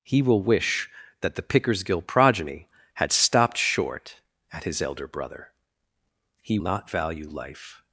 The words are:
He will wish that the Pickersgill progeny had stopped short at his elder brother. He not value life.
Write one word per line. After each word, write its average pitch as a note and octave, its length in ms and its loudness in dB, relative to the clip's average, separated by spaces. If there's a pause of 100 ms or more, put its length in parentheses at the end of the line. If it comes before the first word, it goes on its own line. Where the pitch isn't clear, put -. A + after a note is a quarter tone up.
He C3+ 180 2
will A#2+ 200 4
wish - 480 0 (320)
that - 140 -4
the F#2+ 80 -6
Pickersgill F#2+ 600 0
progeny F2+ 640 2 (280)
had D2+ 160 0
stopped - 460 2
short - 600 -4 (340)
at D#2+ 120 -12
his E2 180 -4
elder C#2 260 -6
brother. - 420 -10 (920)
He A2 180 -2
not F2+ 300 -4
value D#2+ 380 -4
life. C#2 520 -14 (120)